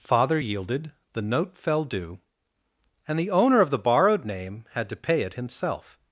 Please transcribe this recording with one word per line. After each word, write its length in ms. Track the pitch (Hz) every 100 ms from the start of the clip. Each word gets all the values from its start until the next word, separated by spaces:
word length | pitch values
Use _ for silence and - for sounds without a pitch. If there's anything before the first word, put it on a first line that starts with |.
Father 380 | - 120 131 156
yielded; 540 | 117 101 92 135 156 _ _
the 100 | 117
note 340 | 107 123 180 _
fell 280 | - 156
due, 360 | 147 98 85 87 _ _ _ _ _ _ _ _ -
and 140 | 160
the 100 | 180
owner 300 | 180 254 247
of 100 | 160
the 80 | 131
borrowed 460 | 117 123 196 208
name 400 | 117 95 92 107 -
had 160 | 120 110
to 60 | 113
pay 260 | - 165
it 120 | 95
himself. 640 | - 123 - 175 101 - _ _